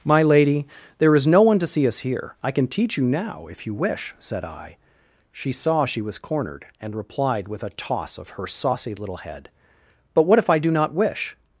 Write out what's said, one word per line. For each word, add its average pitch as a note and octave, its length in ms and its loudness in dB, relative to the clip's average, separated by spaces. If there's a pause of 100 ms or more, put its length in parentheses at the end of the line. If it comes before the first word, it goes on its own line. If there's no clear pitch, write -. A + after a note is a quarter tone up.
"My D3+ 200 4
lady, D3 420 4 (320)
there D#3 180 6
is C#3+ 120 4
no F3 140 8
one A3 180 6
to E3+ 80 0
see C#3+ 200 2
us A2+ 120 -2
here; - 420 -6
I C3 100 -4
can C3 160 2
teach G#3+ 300 -2
you C#3 60 0
now, B2+ 440 -4
if - 180 -16
you A2 80 -6
wish," D#3 440 -6
said F#2 260 -6
I. D#2 340 -14 (540)
She - 200 -6
saw D#3 340 0
she B2 160 -6
was G#2 160 -8
cornered, G2 480 -6 (140)
and G#2+ 160 -10
replied, A2 520 -4
with G#2 160 -10
a G#2 60 -8
toss - 480 -8
of - 140 -16
her F#2+ 160 -10
saucy - 480 -2
little G2 220 -10
head: D2 320 -14 (640)
"But D#3+ 100 6
what G3 160 6
if - 100 0
I D#3+ 100 4
do D#3+ 120 0
not D#3 220 0
wish?" - 440 -4 (240)